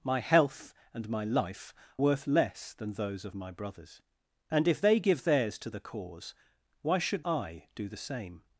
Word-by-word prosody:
My 130 0 +1
health 145 +1 +4 0.2
and 115 -2 -8
my 110 -2 -2
life 105 - -2 0.2
worth 140 +1 +2
less 140 - +1
than 105 -1 -7
those 100 -2 -5
of 100 -1 -10
my 95 -1 -8
brothers, 100 +2 -12 0.5
and 155 +1 +3
if 170 -3 +3
they 210 +2 +7
give 185 - +2
theirs 125 -10 +3
to 115 - -7
the 105 -2 -9
cause, 90 -6 -10 0.5
why 165 +5 +2
should 185 +1 -1
I 100 - -3
do 105 -2 -6
the 105 - -12
same? 95 - -8
115 Hz, 180 wpm, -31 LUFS, 100-150 Hz, 0.5 s, they